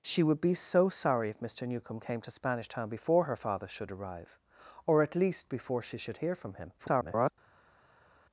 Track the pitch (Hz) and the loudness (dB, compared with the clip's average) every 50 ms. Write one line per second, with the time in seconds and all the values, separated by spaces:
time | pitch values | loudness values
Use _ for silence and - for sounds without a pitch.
0 | - - - 185 165 156 156 151 - 175 180 - - - - 180 185 190 - - | 0 2 4 4 6 4 4 4 4 2 2 2 0 4 6 6 6 6 2 2
1 | - 156 131 117 113 107 107 - 120 117 - - 127 123 123 117 - - 113 113 | 2 2 2 2 0 -2 -4 -4 -8 -8 -6 -6 -6 -4 -4 -6 -6 -6 -10 -8
2 | - - 120 117 - - - - - 131 123 117 110 - - 127 113 104 113 110 | -4 -4 -6 -4 -6 -10 -12 -4 -2 -2 -2 -2 -4 -6 -6 -6 -6 -6 -8 -6
3 | - - 165 175 170 151 123 - - 113 101 92 95 90 - - 110 92 98 92 | 0 4 4 4 4 2 -4 -4 -2 -2 -2 -2 -4 -8 -8 -8 -8 -8 -8 -10
4 | 101 92 90 85 - - - _ _ _ _ - - - - - _ - 160 151 | -8 -10 -10 -12 -14 -16 -20 _ _ _ _ -20 -20 -20 -20 -6 _ 4 6 6
5 | 151 147 - 175 190 190 165 - - _ 139 117 - - 127 120 110 - - 110 | 4 4 2 2 2 2 0 -2 -6 _ -8 -8 -4 -2 -2 -2 -2 -6 -8 -8
6 | - - 110 - 151 165 180 - - 110 95 - 87 87 _ _ - - 151 127 | -6 -8 -6 -6 -4 -4 -4 -6 -8 -12 -10 -10 -14 -14 _ _ -2 2 2 2
7 | - 85 - - - - _ _ _ _ _ _ _ _ _ _ _ _ _ _ | 2 0 0 2 2 2 _ _ _ _ _ _ _ _ _ _ _ _ _ _
8 | _ _ _ _ _ _ | _ _ _ _ _ _